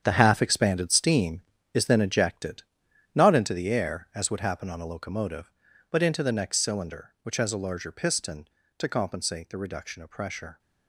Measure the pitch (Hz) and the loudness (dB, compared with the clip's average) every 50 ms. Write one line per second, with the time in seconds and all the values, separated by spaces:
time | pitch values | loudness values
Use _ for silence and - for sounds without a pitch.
0 | _ 104 98 113 117 110 107 - 123 - - - 113 101 95 90 90 85 - - | _ 2 6 6 6 6 6 4 2 0 2 2 2 2 2 0 -2 0 0 2
1 | - 160 165 131 92 82 80 85 _ _ _ _ _ _ _ 123 - - 123 110 | 2 4 2 2 2 0 -4 -10 _ _ _ _ _ _ _ -2 2 4 4 4
2 | 104 95 - 107 92 85 - _ - 78 - - _ _ _ _ _ _ _ _ | 4 4 4 2 2 2 0 _ -10 -10 -10 -12 _ _ _ _ _ _ _ _
3 | _ _ _ 147 165 208 170 123 104 - 95 87 87 95 117 120 92 76 78 80 | _ _ _ 6 6 8 8 6 2 0 -4 -2 -2 0 0 0 0 -2 -4 -8
4 | - _ _ 104 98 - 107 98 - 98 90 - - 95 85 85 85 82 85 82 | -10 _ _ -6 -4 -4 -4 -2 -2 -4 -4 -4 -8 -10 -8 -8 -8 -10 -10 -10
5 | - 85 90 110 107 90 82 73 73 _ _ _ _ _ _ - _ _ - 160 | -10 -6 -4 -4 -4 -4 -6 -10 -12 _ _ _ _ _ _ -20 _ _ 0 2
6 | 170 170 151 - 147 131 113 107 95 - - - - - 107 101 90 82 80 76 | 2 2 2 0 0 0 0 0 -2 -2 -2 -2 0 0 -2 -4 -4 -8 -10 -14
7 | - - _ _ _ 117 - - 120 104 110 101 95 95 90 87 - - - - | -16 -20 _ _ _ -6 -2 -2 -2 -2 -2 -4 -4 -4 -6 -6 -8 -12 -8 -4
8 | - 170 - - - - 80 76 76 _ _ _ _ _ _ _ - 147 - 127 | -2 -2 -2 -2 -4 -8 -12 -12 -14 _ _ _ _ _ _ _ -8 -2 -2 -2
9 | 101 90 - 92 - - 92 82 82 _ - 95 98 90 - 76 - - - 87 | -2 -2 -6 -6 -6 -6 -6 -8 -10 _ -8 -8 -8 -6 -8 -10 -10 -12 -14 -14
10 | 82 80 - - 104 95 - - - 80 78 _ _ _ _ _ _ | -16 -16 -10 -8 -8 -8 -8 -10 -12 -14 -18 _ _ _ _ _ _